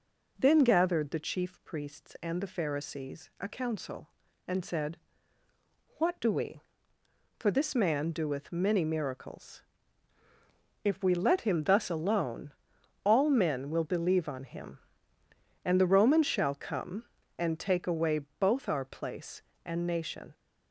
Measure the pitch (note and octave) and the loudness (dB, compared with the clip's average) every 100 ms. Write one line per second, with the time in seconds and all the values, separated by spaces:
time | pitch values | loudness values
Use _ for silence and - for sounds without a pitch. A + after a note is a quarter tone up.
0 | _ _ _ - C4+ D#4+ B3 F#3 F3+ E3+ | _ _ _ 2 4 6 6 6 4 2
1 | D3 D#3 - F#3+ F3+ _ - D#3 D3 - | 0 -4 -4 -4 -4 _ -10 -8 -8 -12
2 | - - E3 F3 F#3 - D3+ C#3+ - - | -20 -10 -6 -4 -4 -4 -2 -4 -6 -10
3 | C3+ D#3+ - _ - - B3 G#3+ - A#2 | -10 -12 -16 _ -12 -6 -4 -4 -6 -10
4 | - _ _ _ - F#3 - D#3+ D3+ E3+ | -12 _ _ _ -6 -6 -2 -4 -4 -6
5 | _ _ _ _ _ _ _ _ _ _ | _ _ _ _ _ _ _ _ _ _
6 | E4+ - A#3 D#3+ A#2+ - _ _ _ _ | -2 0 0 0 -2 -8 _ _ _ _
7 | _ _ _ _ G#3 F#3+ D4+ B3+ F#3 D3 | _ _ _ _ 0 0 0 0 0 0
8 | D#3+ E3 D#3 C#3+ - E3+ F#3+ G#3+ D#3 D#3+ | -2 -2 -2 -4 -6 -2 0 2 0 0
9 | C#3+ C3 - - - - _ _ _ _ | -2 -6 -12 -16 -18 -20 _ _ _ _
10 | _ _ _ _ _ _ _ _ G#3 F#3+ | _ _ _ _ _ _ _ _ -4 0
11 | F#3 F3 G#3 F4+ A3 E3+ D3+ G3+ - D#3+ | 0 2 2 2 2 0 4 2 2 -4
12 | E3+ G#3+ C3+ A#2 D3 _ _ _ _ _ | 0 0 0 -6 -12 _ _ _ _ _
13 | G3+ A#3 D4+ C4 F3 B2+ C#3 D#3+ D#3 F3 | 2 4 4 2 2 0 -2 -2 0 0
14 | E3+ F#3 D#3 C3 C3+ D3+ - C#3+ _ _ | 2 2 0 -8 -10 -12 -12 -16 _ _
15 | _ _ _ _ _ _ F3+ F#3 F#3 G3 | _ _ _ _ _ _ 0 4 6 6
16 | A3+ D#4+ D4 - D3 C#3+ - C#3+ - G3 | 6 4 2 0 0 -2 -6 -6 -6 -10
17 | - _ _ - E3+ D#3+ - F3+ F3+ D#3+ | -12 _ _ -4 -2 -2 0 0 0 0
18 | D#3+ D#3 C#3+ _ F#3+ C4 - D3 C3 - | 0 0 -4 _ 0 0 -2 -4 -4 -8
19 | C3 A#2 - - _ _ - E3+ F3 E3+ | -8 -8 -12 -18 _ _ -6 -4 -2 -4
20 | D#3+ - - - _ _ _ | -6 -12 -14 -20 _ _ _